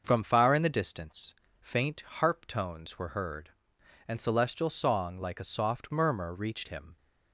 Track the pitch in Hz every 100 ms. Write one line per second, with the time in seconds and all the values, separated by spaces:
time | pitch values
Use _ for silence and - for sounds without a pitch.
0 | - 120 107 117 123 147 165 123 95 -
1 | 80 - - - _ _ - 120 143 147
2 | - - 160 - - 117 92 80 80 -
3 | 87 101 90 76 82 _ _ _ - -
4 | - 113 - 117 123 - 160 - 143 104
5 | 87 90 92 90 98 - 107 123 - 151
6 | 160 110 85 90 107 - - 73 78 82
7 | _ _ _